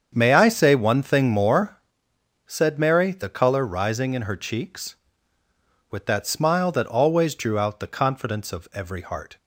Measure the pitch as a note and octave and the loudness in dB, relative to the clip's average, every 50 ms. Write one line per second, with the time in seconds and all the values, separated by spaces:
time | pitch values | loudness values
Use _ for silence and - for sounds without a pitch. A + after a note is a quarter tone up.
0 | _ _ - A#2+ A#2 A#2+ C3+ D#3+ G#3+ A#3 A3+ - E3 C#3+ C#3+ B2+ G#2 G#2+ A#2+ C#3 | _ _ 0 2 4 6 6 6 6 4 4 4 4 4 4 4 4 2 2 0
1 | C#3 - D3+ C#3 C3+ B2 A2 G#2 G2+ G#2 C3 F3 G#3 G3+ - _ _ _ _ _ | 0 0 0 2 2 2 2 2 2 2 2 2 0 -2 -10 _ _ _ _ _
2 | _ _ _ _ _ _ _ _ _ _ - - D#3+ D#3 D3+ C#3+ D3+ D#3 E3 F3 | _ _ _ _ _ _ _ _ _ _ -4 -2 0 0 0 0 0 2 2 2
3 | F3+ G3 F3+ F#3+ G2+ G2 - - B2+ B2+ C3 C3+ C3+ G#2+ F2 F2+ G2 G#2+ A2+ A2 | 2 0 -4 -8 -10 -10 -2 2 2 2 2 0 -4 -4 -4 -2 -2 -2 -2 -2
4 | C3 C3 C3 B2+ A2+ G#2 G2+ F2+ - - A2 A2 F3 - - - - - - _ | -4 -4 -4 -4 -4 -6 -6 -8 -6 -6 -6 -6 -6 -8 -12 -14 -14 -14 -16 _
5 | _ _ _ _ _ _ _ _ _ _ _ _ _ _ _ _ _ _ - G2+ | _ _ _ _ _ _ _ _ _ _ _ _ _ _ _ _ _ _ -12 -8
6 | _ - G#2+ G2+ - - - - D3+ D#3 E3+ F3+ F#3 F3+ - B2 A2+ - G#2+ A#2 | _ -2 -4 -2 -2 -6 -4 0 0 0 2 2 0 0 -2 -2 -4 -2 0 2
7 | C#3 D#3 E3 E3+ E3 D#3 C#3 - - A#2 G#2+ G#2 G#2 G#2+ G#2 _ - - - - | 2 2 4 2 0 0 -2 -4 -4 -2 0 0 -2 -2 -4 _ -14 -12 -4 -2
8 | C3+ C3+ C3+ - - A2+ G#2+ G#2+ G2+ - - E2+ - - - G2+ F#2 E2+ F#2 F2 | -2 -2 0 -4 -6 -6 -6 -6 -6 -8 -10 -12 -12 -12 -12 -10 -10 -8 -10 -10
9 | - - F2 D#2+ D#2+ - - _ _ | -10 -10 -10 -10 -10 -14 -20 _ _